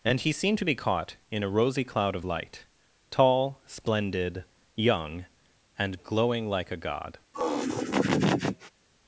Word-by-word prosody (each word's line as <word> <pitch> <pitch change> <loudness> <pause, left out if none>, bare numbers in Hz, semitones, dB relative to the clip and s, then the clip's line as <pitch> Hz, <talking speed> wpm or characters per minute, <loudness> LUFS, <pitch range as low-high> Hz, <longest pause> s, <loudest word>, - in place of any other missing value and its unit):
And 120 +3 +3
he 155 - +3
seemed 195 +8 +2
to 205 - -3
be 155 -5 +3
caught - - -2
in 105 -2 -2
a 100 - -1
rosy 120 +6 +3
cloud 100 -5 0
of 90 0 -6
light: 85 -3 -6 0.4
tall, 130 +1 +4
splendid, 95 -5 -2 0.3
young, 90 -7 +1 0.5
and 95 -3 -2
glowing 115 0 +1
like 95 -3 -2
a 90 - -4
god. 85 - -7
110 Hz, 130 wpm, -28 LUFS, 95-130 Hz, 0.5 s, tall